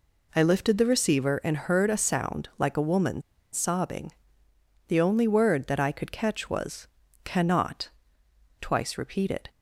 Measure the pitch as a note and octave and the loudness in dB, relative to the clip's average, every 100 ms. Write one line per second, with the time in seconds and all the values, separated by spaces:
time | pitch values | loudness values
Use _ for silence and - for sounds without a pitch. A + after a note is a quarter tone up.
0 | _ _ _ D#3+ D#3+ F#3+ - G#3 A#3 B3+ | _ _ _ 2 4 4 2 2 2 2
1 | - C#3 C3+ C#3 E3+ D3+ - F3+ G#3 G#3+ | 2 2 2 -2 -2 -4 0 0 2 0
2 | - C3+ - - - - C#3+ D3+ D3+ F#3+ | -2 -2 -4 -8 -10 -4 -2 0 0 2
3 | D#3 - - _ _ - - F3+ E3+ - | 0 -2 -10 _ _ -6 -2 -2 -2 -6
4 | D3+ _ _ _ _ _ _ _ _ E3 | -12 _ _ _ _ _ _ _ _ 2
5 | F3 A3 A#3 G#3+ A3+ D3 - C#3+ C#3 - | 4 2 2 4 4 2 0 -2 -2 -2
6 | - - A3 - - - - - - _ | -10 -4 -4 -4 -6 -6 -6 -12 -18 _
7 | _ _ - F#3 F3 F3 - - - _ | _ _ -4 0 2 2 0 -6 -16 _
8 | _ _ _ _ _ _ - B2+ - - | _ _ _ _ _ _ -2 -2 -2 -8
9 | - - F#3+ - - _ | -6 -4 -4 -4 -10 _